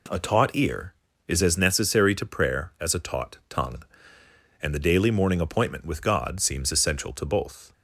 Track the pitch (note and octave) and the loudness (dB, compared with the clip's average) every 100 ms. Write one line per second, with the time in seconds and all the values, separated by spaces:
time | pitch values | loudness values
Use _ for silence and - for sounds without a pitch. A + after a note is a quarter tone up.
0 | - F#2+ - G#2+ C3 C#3+ C3+ G#1+ F2+ _ | -6 -6 2 4 4 2 -2 -2 -12 _
1 | _ _ - F2+ F#2 F2+ F#2+ F#2+ G#2 A2 | _ _ -4 2 2 4 2 2 2 4
2 | G2+ G2+ - - D2 C2 D#2+ _ E2+ F2 | 4 2 -6 -2 -2 -2 -8 _ -4 -4
3 | - C2 B1 - _ - B1+ B1 - - | -4 -6 -6 -14 _ -6 -4 -8 -16 -20
4 | - - - _ _ _ D2+ D2 E2 F2+ | -20 -20 -20 _ _ _ -4 0 2 4
5 | A2 G#2 F#2+ F2+ D#2+ - A#2 D2+ D#2+ D2+ | 4 4 2 2 0 0 -2 -4 -8 -4
6 | A2 F#2+ A#1 F#2 - C#2 C2+ - - D2 | 0 0 -2 -4 -4 -2 -2 0 0 -2
7 | - - D2 - - - - _ | -6 -8 -2 -2 -2 -12 -20 _